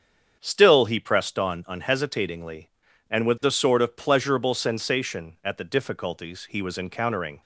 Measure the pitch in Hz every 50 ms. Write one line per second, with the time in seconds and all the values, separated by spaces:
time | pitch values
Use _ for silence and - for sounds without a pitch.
0 | _ _ _ _ _ _ _ _ - - - - 202 190 156 135 117 101 117 104
1 | _ - 110 98 - - - 101 98 92 87 85 87 - 92 90 - - 135 131
2 | 147 135 - 120 101 85 85 85 85 82 80 78 80 _ _ _ _ _ _ _
3 | _ _ 110 110 113 117 120 117 - 139 131 - - 135 123 120 120 117 _ -
4 | - 147 139 135 123 139 139 127 117 127 120 - - 123 113 110 - - 131 131
5 | 127 - - 92 82 82 82 _ _ 98 101 - 95 82 - 135 - - 101 -
6 | - 90 82 - 87 82 87 - - - - 104 95 92 85 95 92 90 - -
7 | 117 117 113 92 85 76 71 69 _